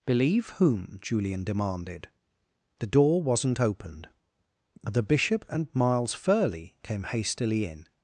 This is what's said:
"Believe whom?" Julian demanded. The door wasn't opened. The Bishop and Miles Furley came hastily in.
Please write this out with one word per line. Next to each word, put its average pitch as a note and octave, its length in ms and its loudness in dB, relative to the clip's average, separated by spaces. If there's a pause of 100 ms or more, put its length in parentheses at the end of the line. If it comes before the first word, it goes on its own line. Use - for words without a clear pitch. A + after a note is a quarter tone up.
"Believe C#3 460 2
whom?" G#2 500 2
Julian G2 420 -2
demanded. F2+ 640 -4 (720)
The A#2 80 -4
door C#3+ 340 4
wasn't B2+ 380 0
opened. F#2 500 -2 (720)
The A2+ 200 0
Bishop D3+ 480 0
and D#3 240 -2
Miles B2 400 2
Furley A#2+ 680 -2
came G2+ 220 -6
hastily A2 640 -2
in. D#2+ 240 -12 (140)